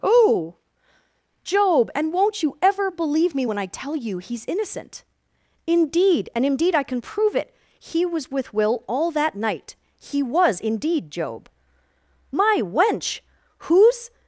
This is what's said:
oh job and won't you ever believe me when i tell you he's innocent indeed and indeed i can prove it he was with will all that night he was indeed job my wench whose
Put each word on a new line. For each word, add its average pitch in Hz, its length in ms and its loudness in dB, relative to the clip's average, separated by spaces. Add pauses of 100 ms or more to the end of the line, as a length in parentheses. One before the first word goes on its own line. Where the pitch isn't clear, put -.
oh 285 540 4 (880)
job 359 500 2
and 311 180 -2
won't 392 300 0
you 294 200 -2
ever 392 280 2
believe 320 460 0
me 262 100 0
when 214 160 -2
i 190 80 -4
tell 277 300 -8
you 220 220 -6
he's 220 280 -8
innocent - 560 -6 (640)
indeed 330 680 2
and 247 120 0
indeed 320 280 0
i 285 80 2
can 254 180 -4
prove 415 340 -2
it - 180 -2 (240)
he 339 300 -2
was 330 240 -4
with 262 240 -4
will 214 320 0
all 294 240 -2
that 294 240 -2
night 202 400 -6 (240)
he 285 240 -4
was 254 380 0
indeed 226 500 -4
job 127 400 -8 (800)
my 392 320 0
wench 233 600 -2 (440)
whose 415 440 4 (160)